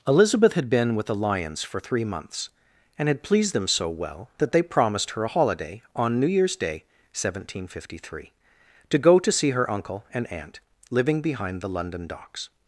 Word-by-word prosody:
Elizabeth 215 - +6
had 170 - -1
been 120 -1 +2
with 105 - -3
the 115 - -3
Lyons 95 -7 -2
for - - -7
three 120 -3 -2
months, 100 -5 -7 0.5
and 150 - -1
had 145 -2 +1
pleased 205 -1 +2
them 95 - -1
so - - +3
well 80 0 -9
that 150 - 0
they 165 0 +5
promised 105 - +1
her 110 0 -3
a - - 0
holiday 110 -1 -1
on 120 +1 0
New 140 - +4
Year's 185 +1 +2
Day 80 - -5 0.3
seventeen 95 -2 -6
fifty - - -13
three, - - -14 0.6
to 155 - +4
go 170 +5 +9
to 215 - +1
see 150 -7 +3
her 125 -1 0
uncle 100 0 -6
and 120 -2 -5
aunt, 85 -4 -12 0.3
living 155 +5 +1
behind 100 - -4
the 100 - -6
London 90 -1 -7
Docks. - - -11
120 Hz, 195 wpm, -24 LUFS, 100-155 Hz, 0.6 s, go